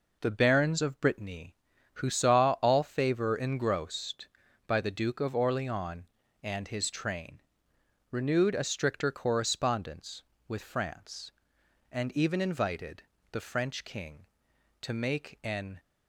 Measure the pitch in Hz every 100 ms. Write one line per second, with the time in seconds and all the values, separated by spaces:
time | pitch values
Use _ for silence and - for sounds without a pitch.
0 | _ _ 120 104 123 135 151 160 151 139
1 | 139 - 98 87 85 _ _ _ _ -
2 | 131 - 127 123 131 131 120 135 147 -
3 | 131 120 113 110 131 135 117 92 80 -
4 | - - - _ _ _ - 110 101 95
5 | 113 - 139 123 123 131 131 110 87 87
6 | 87 _ _ _ 107 101 98 107 - -
7 | 117 90 80 - _ _ _ _ _ _
8 | _ 123 135 160 196 - - - 143 -
9 | 143 - 123 117 - - 127 117 87 80
10 | - - _ _ - 110 - - 92 -
11 | - - - _ _ _ _ _ _ 127
12 | 123 147 156 180 190 160 101 87 78 78
13 | _ _ _ 110 - 123 131 - - 110
14 | 80 76 - _ _ _ _ _ - 117
15 | 123 147 - - 113 104 95 95 _ _